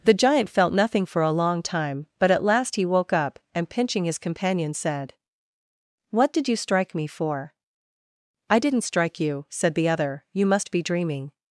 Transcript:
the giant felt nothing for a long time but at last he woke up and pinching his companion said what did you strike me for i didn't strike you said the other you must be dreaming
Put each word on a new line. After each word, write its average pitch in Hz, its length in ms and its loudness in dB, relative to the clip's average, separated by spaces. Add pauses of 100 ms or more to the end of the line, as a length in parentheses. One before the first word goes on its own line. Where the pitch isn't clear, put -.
the 220 120 6
giant 254 340 2
felt 175 240 2
nothing 196 320 0
for - 160 -2
a 156 100 2
long 170 300 0
time 147 460 -6 (100)
but 185 140 2
at 180 120 2
last 220 320 0
he 196 100 0
woke 180 280 0
up 151 240 0 (160)
and 170 160 -4
pinching 240 360 -2
his 165 120 -2
companion 170 560 -2
said 143 400 -4 (960)
what 247 240 2
did 285 160 0
you 233 60 2
strike 190 400 -2
me 156 100 -2
for 151 480 -6 (960)
i 214 80 6
didn't 262 240 2
strike - 380 -2
you 147 300 -2
said 165 260 -2
the 165 120 2
other 147 460 -2
you 196 120 2
must 196 260 0
be 175 100 0
dreaming 156 500 -4 (180)